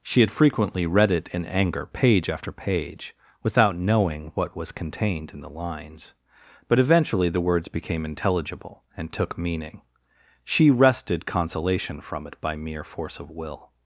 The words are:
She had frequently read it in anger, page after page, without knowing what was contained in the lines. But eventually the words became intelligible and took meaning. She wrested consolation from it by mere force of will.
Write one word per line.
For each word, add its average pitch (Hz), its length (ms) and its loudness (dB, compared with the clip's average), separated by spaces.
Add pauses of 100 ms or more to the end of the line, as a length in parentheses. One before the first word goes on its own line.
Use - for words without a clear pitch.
She - 180 4
had 107 100 6
frequently 104 540 2
read 101 260 4
it 82 180 0
in 90 160 -4
anger, 87 400 0
page 107 440 4
after - 220 -6
page, 78 640 -6 (280)
without 110 320 4
knowing 90 600 0
what - 200 -2
was 82 160 -8
contained 80 640 -4
in 73 80 -12
the 76 80 -12
lines. 78 640 -10 (540)
But 120 120 4
eventually 131 500 2
the 87 120 0
words 87 260 0
became 80 380 -6
intelligible 85 760 -4 (120)
and 80 160 -8
took - 260 -4
meaning. 82 440 -6 (600)
She 156 280 6
wrested 123 540 2
consolation 82 760 -2
from 78 260 -10
it - 140 -16
by 78 140 -4
mere 78 280 -8
force - 360 -10
of 71 100 -14
will. 80 420 -12 (140)